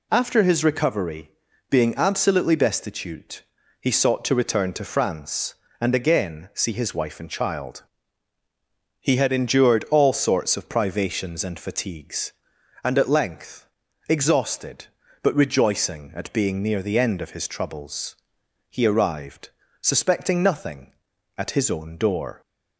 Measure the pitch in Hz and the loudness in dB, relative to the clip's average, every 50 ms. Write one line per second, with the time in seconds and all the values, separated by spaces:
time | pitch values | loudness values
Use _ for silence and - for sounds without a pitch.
0 | _ _ - 233 247 - - 233 196 180 175 151 151 156 147 - 156 139 104 104 | _ _ 2 2 2 4 4 4 6 6 4 4 4 2 2 4 0 0 2 0
1 | 92 85 78 80 80 _ _ _ _ _ _ _ _ _ - 127 117 117 - - | -2 -2 -4 -8 -12 _ _ _ _ _ _ _ _ _ 4 6 6 4 4 2
2 | 151 190 202 - - 202 190 185 - 170 165 143 139 110 - - - 107 - - | 0 0 2 2 2 2 2 2 2 2 4 4 4 2 2 -2 -8 -8 -10 -8
3 | - 87 82 73 - _ - - _ _ _ _ _ _ _ _ _ 131 120 - | -10 -8 -10 -10 -12 _ -18 -18 _ _ _ _ _ _ _ _ _ -2 0 2
4 | - 127 117 - - - 135 120 117 - - 107 95 92 87 - 101 - - 139 | 2 2 2 0 0 0 0 0 0 0 0 0 0 0 -4 -6 -10 -4 -2 -2
5 | 127 101 82 78 73 - - - - - - _ _ _ _ _ 117 123 123 127 | -2 -2 -4 -8 -10 -10 -8 -8 -8 -8 -10 _ _ _ _ _ 0 0 0 2
6 | 120 151 170 147 104 85 80 76 85 - _ - - 123 98 107 123 - - 85 | 2 2 2 2 2 -2 -8 -12 -16 -12 _ -4 -4 -4 -2 -4 -4 -4 -2 -4
7 | 78 78 - - 87 78 - - 123 98 85 73 67 64 - - _ _ _ _ | -6 -6 -8 -12 -12 -12 -6 -4 -4 -4 -4 -6 -8 -10 -14 -18 _ _ _ _
8 | _ _ _ _ _ _ _ _ _ _ _ _ _ _ _ _ _ _ _ _ | _ _ _ _ _ _ _ _ _ _ _ _ _ _ _ _ _ _ _ _
9 | _ 139 131 127 139 131 131 127 127 117 - 135 135 123 117 110 - - 156 151 | _ 0 2 2 2 2 2 -2 -2 2 4 6 6 6 6 4 2 2 4 4
10 | 143 139 123 - - 113 95 90 - - - 101 - _ - 120 107 98 87 104 | 4 4 2 0 0 2 0 0 0 -2 -4 -4 -6 _ -2 0 0 0 0 -2
11 | 98 92 - - 95 87 82 82 - 92 85 - - 95 - - - 95 85 78 | -2 -2 -2 -6 -6 -6 -6 -6 -6 -6 -8 -8 -10 -8 -8 -6 -8 -8 -10 -10
12 | 76 78 - - - - _ _ _ _ _ _ _ _ _ - - 127 131 139 | -14 _ -8 -8 -8 -8 _ _ _ _ _ _ _ _ _ -6 -4 0 2 2
13 | 131 120 143 156 123 92 80 - - - - - _ _ _ _ _ _ _ _ | 2 2 2 0 0 -2 -8 -14 -18 -20 -20 -20 _ _ _ _ _ _ _ _
14 | _ - 165 156 135 143 160 135 113 - - - - 73 65 - - _ _ _ | _ 0 0 2 2 2 2 2 2 -2 -8 -8 -10 -14 -14 -14 -20 _ _ _
15 | _ _ _ _ - 143 - 147 143 127 - 131 120 107 104 - - - 85 76 | _ _ _ _ 0 2 4 4 2 2 4 4 4 4 2 0 -2 -4 -4 -10
16 | 73 71 - 85 85 - - 117 104 98 95 95 101 107 107 98 92 101 104 117 | -14 -12 -12 -12 -12 -4 -2 0 0 0 0 0 0 0 -2 -2 -2 0 2 2
17 | 127 120 101 85 82 - - 85 - - - - 95 76 78 76 71 71 - - | 2 2 0 -2 -4 -8 -8 -10 -10 -8 -6 -6 -6 -6 -6 -10 -10 -10 -10 -10
18 | - - - _ _ _ _ _ _ _ _ _ _ _ - - 117 107 104 110 | -10 -12 -14 _ _ _ _ _ _ _ _ _ _ _ -2 2 2 4 4 4
19 | 104 87 78 76 71 69 - - - - _ _ _ _ _ _ - - 143 - | 2 2 0 -6 -10 -12 -16 -18 -20 -20 _ _ _ _ _ _ -4 -2 -2 0
20 | - - 180 - - - 180 175 180 196 156 - - 82 73 67 65 _ _ _ | 2 2 0 0 0 -2 0 2 2 2 0 0 -8 -10 -10 -10 -18 _ _ _
21 | _ _ _ _ _ _ _ - 98 - - 143 127 - 92 78 78 80 82 82 | _ _ _ _ _ _ _ -8 -8 -2 0 0 0 0 -2 -4 -4 -10 -6 0
22 | 110 104 92 82 71 60 52 - _ _ _ _ _ _ _ | 0 0 0 0 -4 -8 -10 -14 _ _ _ _ _ _ _